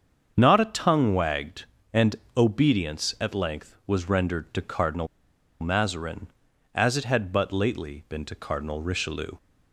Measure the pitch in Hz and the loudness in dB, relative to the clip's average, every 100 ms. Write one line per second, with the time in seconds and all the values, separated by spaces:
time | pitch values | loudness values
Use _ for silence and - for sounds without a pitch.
0 | _ _ _ - 127 208 220 - 180 156 | _ _ _ 4 6 6 4 0 2 4
1 | 120 92 80 73 73 - - _ _ 113 | 4 2 2 -2 -6 -14 -20 _ _ 2
2 | 110 - _ - 120 104 151 107 80 78 | 2 0 _ 2 2 4 2 2 -2 -6
3 | - - 87 104 85 76 - _ - 98 | -8 -6 -4 -2 -2 -4 -12 _ -2 -2
4 | 87 95 90 87 - 98 - - 82 82 | 2 2 2 -2 -4 -6 -6 -2 -2 0
5 | 82 _ _ _ _ _ 82 98 107 87 | -8 _ _ _ _ _ -2 0 0 -4
6 | 80 82 90 _ _ _ _ - 117 135 | -8 -10 -14 _ _ _ _ 0 0 0
7 | 123 123 92 98 92 95 101 82 78 71 | 0 -2 2 0 0 0 -2 -2 -10 -12
8 | _ 78 76 - - 73 76 76 82 90 | _ -10 -8 -12 -6 -6 -4 -6 -4 -4
9 | - 78 82 - _ _ _ | -4 -6 -8 -12 _ _ _